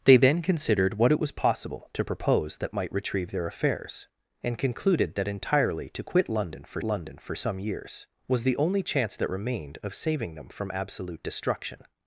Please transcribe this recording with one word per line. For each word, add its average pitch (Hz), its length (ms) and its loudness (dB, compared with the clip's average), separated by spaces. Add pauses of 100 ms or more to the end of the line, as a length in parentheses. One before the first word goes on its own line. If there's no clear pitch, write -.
They 131 120 12
then 135 240 6
considered 107 540 2
what 113 160 4
it - 80 2
was - 120 -2
possible - 600 -2
to 107 120 -2
propose 90 520 0
that - 160 -6
might 98 180 -4
retrieve 98 380 -2
their 90 160 -2
affairs, - 640 -4 (340)
and 120 160 -2
concluded 123 560 0
that 98 140 0
entirely 101 640 0
to - 140 -10
quit - 240 2
London 90 360 -4
for - 180 -6
London 87 360 -4
for - 180 -8
some 95 240 -2
years, - 480 -6 (220)
was 120 160 0
the 131 120 2
only 190 260 0
chance 120 340 -2
that 80 160 0
remained 95 520 -4
of 101 120 -6
saving 127 400 -2
them 69 140 -12
from 98 240 -8
absolute 92 500 -6
destruction. - 600 -4 (240)